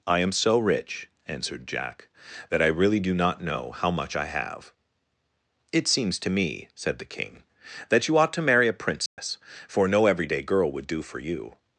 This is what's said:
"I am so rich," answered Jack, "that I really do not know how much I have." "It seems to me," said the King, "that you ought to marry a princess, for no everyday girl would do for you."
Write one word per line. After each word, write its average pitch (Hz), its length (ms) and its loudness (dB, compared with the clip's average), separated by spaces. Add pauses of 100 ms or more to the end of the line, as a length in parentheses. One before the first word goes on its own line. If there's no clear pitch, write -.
"I 87 120 4
am 90 120 2
so 113 260 2
rich," - 520 0 (180)
answered 64 400 -8
Jack, 62 420 -8 (400)
"that 80 120 2
I 80 160 4
really 104 220 4
do 92 140 0
not 87 300 0
know 67 280 -4
how 87 200 0
much 76 260 -4
I 73 80 -2
have." 76 480 -8 (1000)
"It 160 140 2
seems 104 320 0
to 95 100 -2
me," 92 440 -2
said - 260 -6
the - 120 -14
King, - 320 -12 (460)
"that 117 180 4
you 156 80 2
ought 156 180 4
to 160 140 -2
marry 120 200 6
a 104 160 -4
princess, - 520 -6 (320)
for 98 200 2
no 104 180 4
everyday 80 360 2
girl 87 300 2
would 69 160 -8
do 80 140 -4
for - 180 -12
you." 67 380 -8 (200)